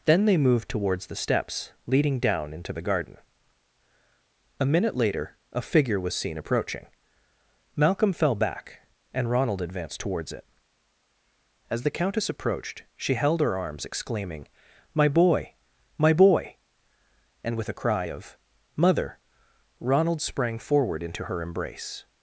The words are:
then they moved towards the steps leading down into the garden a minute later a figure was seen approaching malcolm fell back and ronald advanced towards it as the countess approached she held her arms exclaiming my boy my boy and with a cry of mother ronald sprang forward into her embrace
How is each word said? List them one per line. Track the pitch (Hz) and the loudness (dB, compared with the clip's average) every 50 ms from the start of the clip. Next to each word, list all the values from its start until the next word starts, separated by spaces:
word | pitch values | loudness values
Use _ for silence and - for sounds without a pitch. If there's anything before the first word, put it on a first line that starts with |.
| _ | _
then | - 160 185 208 | 4 4 6 6
they | 214 196 | 4 4
moved | 160 139 127 123 117 - - | 6 6 6 4 4 0 -2
towards | - 110 101 98 92 92 - | -4 -2 0 0 0 0 -2
the | - 85 | -10 -10
steps | - - - 135 87 - - - - - - _ _ _ | -10 -2 0 0 0 0 -4 -10 -10 -10 -12 _ _ _
leading | - 131 139 147 147 135 123 | 0 2 2 2 2 0 0
down | - 110 95 82 76 76 78 | 0 0 0 0 -2 -6 -8
into | 87 87 - 95 | -10 -8 -8 -8
the | 85 | -6
garden | 87 101 98 90 80 - 50 - _ _ _ _ _ _ _ _ _ _ _ _ _ _ _ _ _ _ _ _ _ _ _ _ _ _ _ _ | -2 0 0 0 -2 -6 -12 -20 _ _ _ _ _ _ _ _ _ _ _ _ _ _ _ _ _ _ _ _ _ _ _ _ _ _ _ _
a | 131 | 0
minute | 135 151 170 208 226 - | 2 2 2 2 2 0
later | 123 117 104 90 78 76 - _ _ _ _ - | 2 0 0 0 -2 -6 -6 _ _ _ _ -8
a | - | -8
figure | - - - 160 139 123 104 95 | -6 2 2 4 4 4 0 0
was | 90 90 - | 0 -2 -4
seen | - - 95 80 | -4 -6 -6 -6
approaching | 78 78 - 123 117 - - - - 50 - _ _ _ _ _ _ _ _ _ _ _ _ _ _ _ _ _ | -6 -4 -2 -2 -2 0 -4 -10 -12 -12 -18 _ _ _ _ _ _ _ _ _ _ _ _ _ _ _ _ _
malcolm | 147 147 165 196 - 220 202 175 | 2 2 2 4 2 0 0 2
fell | - 165 143 117 | 2 2 0 2
back | 104 110 90 - - - - - - _ _ _ _ _ _ - | 2 0 -2 -2 -8 -14 -18 -20 -20 _ _ _ _ _ _ -6
and | 127 123 113 | -4 -2 0
ronald | 120 123 135 120 101 92 | 0 0 0 0 -2 -2
advanced | 90 82 92 95 82 76 - - | -4 -6 -4 -8 -8 -8 -10 -6
towards | - 101 95 85 80 - | -4 -4 -2 -4 -4 -6
it | 80 60 _ _ _ _ _ _ _ _ _ _ _ _ _ _ _ _ _ _ _ _ _ _ _ _ _ _ | -12 -14 _ _ _ _ _ _ _ _ _ _ _ _ _ _ _ _ _ _ _ _ _ _ _ _ _ _
as | 117 120 127 | -6 -2 -2
the | 147 | -4
countess | - - 175 196 196 220 - - | -2 0 -4 -2 -2 -2 -4 -4
approached | 139 - - 123 95 67 - - - - - _ _ | -6 -4 -2 -2 -2 -2 -6 -10 -14 -14 -18 _ _
she | - - - 131 | -10 -4 -2 -2
held | 117 147 147 165 160 | 0 2 0 2 2
her | 151 120 95 | 0 0 0
arms | 95 90 80 76 73 - | -2 -4 -6 -8 -8 -10
exclaiming | - - - - - 120 107 98 90 82 76 71 _ _ _ _ _ _ - _ _ _ | -10 -10 -10 -6 -6 -4 -4 -4 -6 -8 -10 -12 _ _ _ _ _ _ -20 _ _ _
my | 151 147 | 2 2
boy | 147 139 165 175 180 143 92 71 - _ _ _ _ _ _ _ _ _ | 4 4 4 4 6 4 2 0 -6 _ _ _ _ _ _ _ _ _
my | - 151 160 160 | 2 4 4 8
boy | 156 190 196 175 117 - - - _ _ _ _ _ _ _ _ _ _ _ _ _ _ _ _ _ - | 8 8 8 8 4 0 -4 -16 _ _ _ _ _ _ _ _ _ _ _ _ _ _ _ _ _ -6
and | 117 117 | -4 -4
with | 113 107 - | -2 -4 -6
a | 104 | -8
cry | - - 120 107 95 90 | -2 -2 0 0 0 -2
of | 85 73 76 92 - - _ _ _ _ _ _ _ _ | -4 -6 -10 -12 -16 -20 _ _ _ _ _ _ _ _
mother | - 165 185 160 117 73 69 - _ _ _ _ _ _ _ _ _ _ _ _ _ | 2 2 4 4 2 -2 -4 -8 _ _ _ _ _ _ _ _ _ _ _ _ _
ronald | 117 123 135 147 160 170 170 156 | -2 0 0 2 2 0 -2 -4
sprang | - - - - 123 117 113 110 | -4 -6 -2 -2 -2 -2 -2 -6
forward | - - 147 147 131 101 82 78 | -2 2 2 2 2 2 -2 -4
into | 85 82 - - 92 | -4 -6 -6 -8 -6
her | - 101 85 | -6 -4 -4
embrace | 82 85 85 90 85 67 - - - - - - - _ _ _ | -4 -4 -4 -4 -6 -6 -8 -12 -14 -12 -14 -14 -18 _ _ _